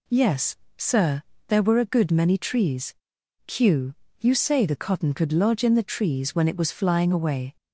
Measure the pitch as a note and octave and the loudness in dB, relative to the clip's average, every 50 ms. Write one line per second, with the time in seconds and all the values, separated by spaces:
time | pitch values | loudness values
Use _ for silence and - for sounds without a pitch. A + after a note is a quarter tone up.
0 | _ _ A#3+ B3+ C4 G#3 C#3+ C3+ - - - _ - - _ - - - - A3 | _ _ 0 2 2 2 0 -2 -4 -6 -8 _ -20 -20 _ -10 -6 0 2 2
1 | F3+ D3+ C#3 C#3+ _ _ - - _ - G#3+ G#3+ G3 G#3+ A3+ A#3+ A#3+ - - B3 | 2 2 0 -4 _ _ -20 -20 _ 0 0 2 2 2 2 2 0 0 0 0
2 | G#3 D3+ E3 E3 E3 F3 F#3 F#3+ - - - B3 G#3 D3+ C3 B2+ - - - _ | 2 2 2 2 2 2 0 0 -2 -4 -2 0 0 0 -2 -4 -8 -12 -16 _
3 | _ _ _ _ _ _ _ _ _ - - - B3+ G#3+ D#3+ C3+ B2+ C3 C#3+ - | _ _ _ _ _ _ _ _ _ -14 -2 2 2 2 4 2 -2 -6 -10 -14
4 | - _ _ _ - A#3+ C4 - - - D4 C#4 G#3+ D3 D3 - - - F#3+ - | -20 _ _ _ 0 0 0 0 0 0 0 0 2 0 -2 -4 -2 -4 -4 -2
5 | - D3 C#3 - E3+ C#3+ D#3 E3+ G3 A3 A#3 - - A#3 A#3 A#3 G#3+ - - - | 0 -2 0 0 -2 0 2 0 2 2 0 0 2 2 2 2 0 -2 -4 -2
6 | A3 E3+ C3+ C3 C3+ - - E3+ D#3+ D#3+ D#3+ E3+ E3 - - - G3 F3+ E3+ F3 | -2 -2 0 -2 -4 -4 -2 0 0 0 0 -2 -4 -4 -4 -2 -2 0 0 2
7 | F3 F3 F#3 E3+ D#3+ D#3 C#3+ C3 B2+ C3 _ _ _ _ | 0 0 0 0 -2 -2 -4 -4 -6 -10 _ _ _ _